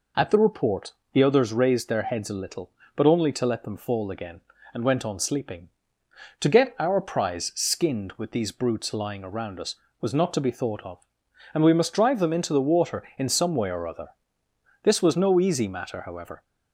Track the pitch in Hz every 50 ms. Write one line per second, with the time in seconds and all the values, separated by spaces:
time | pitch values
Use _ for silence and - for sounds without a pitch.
0 | _ _ _ - 147 - - 208 214 208 - - - 113 98 87 - - _ _
1 | _ _ _ 131 131 139 139 143 127 107 110 117 127 131 127 117 - - 113 110
2 | 98 127 127 113 101 - 104 95 92 - - - - _ _ _ _ _ _ -
3 | 139 151 165 175 165 147 120 - 131 123 117 110 - 113 101 - - - 123 113
4 | 107 98 92 - 90 87 85 85 _ _ _ _ - - - 123 117 131 131 123
5 | - 110 101 90 - - 143 143 123 - 95 85 90 _ _ _ _ _ _ _
6 | _ _ _ - - - _ _ - 151 135 226 269 262 - - 151 175 196 196
7 | 190 - - 135 104 92 87 87 - - _ - - - - - 170 160 131 107
8 | 98 92 - - 110 - - 123 110 98 - _ 127 123 110 107 - - - 107
9 | 104 104 101 98 95 92 95 113 113 104 92 87 82 - - _ _ _ _ _
10 | - 117 127 147 175 - - 156 139 127 - - 131 113 104 101 - 95 90 _
11 | _ _ _ _ _ _ _ _ - - - 156 156 160 165 165 165 - - 196
12 | 214 254 285 208 180 160 165 170 170 - 156 139 131 143 165 175 160 - - -
13 | - - _ - 135 127 - - 175 180 165 127 104 92 87 87 85 82 78 85
14 | 80 - _ _ _ _ _ _ _ _ _ _ _ _ _ _ - - 214 -
15 | - 165 139 170 190 196 185 175 185 196 165 123 113 98 92 90 - - - 90
16 | - 92 87 87 85 - 80 - _ _ _ _ _ _